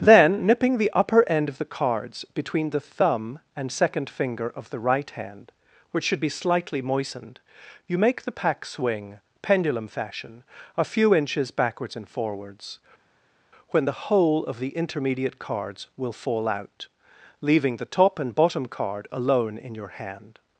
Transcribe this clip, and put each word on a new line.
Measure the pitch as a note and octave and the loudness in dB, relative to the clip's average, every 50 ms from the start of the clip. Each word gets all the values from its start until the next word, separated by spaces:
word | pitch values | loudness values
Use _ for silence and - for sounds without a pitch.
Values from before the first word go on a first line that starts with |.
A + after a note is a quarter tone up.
Then | F3+ G3+ A3+ G3 D3+ D#3 G3 G3+ F3+ | 10 10 10 10 10 6 4 2 4
nipping | F#3+ B3 - B3+ B3+ C4 G#3+ | 2 4 4 4 0 2 2
the | G#3+ - - | 0 2 2
upper | F3+ G3+ - A3+ A3+ A#3 - | 2 2 6 6 4 6 6
end | E3 D#3 D3+ | 2 0 0
of | C#3+ C3+ - | -2 -4 -6
the | D3+ _ | -8 _
cards | - - D3+ B2+ A#2 G#2+ A2+ A2+ - - - _ _ | -4 -2 0 0 0 0 -4 -8 -14 -16 -18 _ _
between | D#3 C#3+ - - E3 D#3 D3+ | -8 -6 -2 -2 -2 -2 0
the | C#3+ C#3+ | -2 -4
thumb | - - - - G3 E3+ C3 A2 A2 A2 C3 D#3 _ _ _ | -6 -6 0 2 2 2 2 0 -4 -8 -10 -12 _ _ _
and | D3 C3+ C3 | -8 -8 -6
second | - - F#3 D#3+ - D#3+ C#3 - | 0 0 0 2 2 -4 -6 -6
finger | - - C#3+ B2+ A#2+ A2 A2+ A#2+ - | -4 -4 -4 -2 -2 -4 -6 -6 -6
of | C3+ A#2 - | -10 -12 -10
the | - A#2+ | -10 -2
right | A2 B2 B2+ C#3 C#3+ - | 0 0 0 0 -2 -8
hand, | - A#2+ G2+ G2+ G2+ G2+ - - _ _ _ _ _ _ _ _ | -12 -12 -12 -12 -14 -18 -20 -20 _ _ _ _ _ _ _ _
which | - E3 - | -6 -4 -2
should | - G3+ C3+ | -2 -2 -2
be | D#3 D3 | -2 -4
slightly | - - - F3+ F3 F3 F3 - - C#3 | -4 -4 -2 0 0 0 0 -4 -6 -6
moistened, | B2 B2+ C3 C3+ C3+ - - B2 A#2+ A2+ G2 - _ _ _ - - - - - _ | -2 -2 -2 -2 -2 -6 -10 -14 -16 -16 -20 -20 _ _ _ -20 -20 -20 -20 -20 _
you | - F3 F3 | -4 0 2
make | G3+ A#3+ B3+ - - | 2 2 2 0 -8
the | - | -10
pack | - - - E3+ C#3+ _ - | -10 -2 -2 -2 -2 _ -10
swing, | - - - C3+ B2 A2+ G#2 G2+ G2+ G2+ G#2 _ _ _ _ - | -14 -6 -4 -2 -2 -2 -4 -8 -12 -16 -18 _ _ _ _ 0
pendulum | - G3+ F#3+ F3 D#3 B2+ A2+ A2 | 2 2 2 2 0 -2 -2 -6
fashion, | G#2+ - - A2+ G#2 - - - - A2+ A#2+ _ _ - - - - _ | -6 -8 -8 -8 -8 -10 -14 -14 -14 -18 -20 _ _ -20 -20 -20 -8 _
a | - D#3 | -4 -4
few | - - A3 A3 G#3+ G3 | 0 2 2 2 4 4
inches | E3 D3 C3+ - D#3+ C3+ B2 | 2 -2 -2 -4 -4 -4 -4
backwards | _ - B2+ A#2 - - C3 G#2+ - | _ -2 -2 -2 -2 -6 -10 -10 -10
and | A#2 G#2 | -12 -12
forwards, | - - C3 A2+ G#2+ G#2 G2 G2+ G2+ G2 G2+ - - - _ _ _ - _ _ _ _ _ _ _ _ _ _ _ - - _ _ | -10 -6 -4 -4 -4 -4 -8 -10 -14 -16 -18 -16 -18 -18 _ _ _ -20 _ _ _ _ _ _ _ _ _ _ _ -20 -20 _ _
when | - D#3+ C#3 | 0 0 0
the | C#3 B2+ - - | 0 -4 -6 -2
whole | - G#3 G3 F3 D#3+ D#3 D#3 - | 2 4 4 4 4 2 0 -2
of | - B2+ A2+ | -4 -6 -6
the | B2+ C3+ | -6 -6
intermediate | - E3 E3 D#3+ - D#3 C3+ C3+ C3 B2+ C3 B2+ - _ | -4 -4 -6 -4 -4 -2 -2 -2 0 0 -2 -4 -4 _
cards | - - B2+ G#2 G2 G2+ G2+ - - _ _ | -8 -4 -4 -4 -4 -6 -10 -12 -18 _ _
will | - C3 A#2+ A2 | -8 -6 -6 -6
fall | - - C#3 A#2 A2+ A2 | -6 -4 -2 -2 0 0
out, | A2 G#2 G2+ G2+ - _ _ - _ _ _ _ _ - - - - _ _ | -2 -2 -2 -6 -14 _ _ -18 _ _ _ _ _ -20 -20 -20 -20 _ _
leaving | - D3 D#3 D#3+ C3 C3+ A#2+ | 2 4 4 4 4 2 -2
the | A2 B2 | -2 -8
top | - - F3+ F#3 G3 - | -4 4 4 4 4 4
and | - C#3+ B2 G#2 | 0 -4 -2 2
bottom | - D#3+ E3+ - E3 C3 | 4 4 4 2 -2 -6
card | - - - A#2+ G2 G2+ G#2 G2+ - | -6 -6 -6 -4 -4 -4 -8 -10 -8
alone | - C3+ B2 C3+ C#3 B2+ A#2 A2 G#2 | -6 -2 2 2 2 2 2 0 -6
in | A#2 - B2+ A2+ | -10 -12 -12 -12
your | A2 G#2 F#2+ | -10 -12 -12
hand. | - - A2+ G2 G2 G2 G#2 G#2+ G#2+ - _ _ _ | -12 -10 -10 -10 -10 -12 -16 -20 -20 -20 _ _ _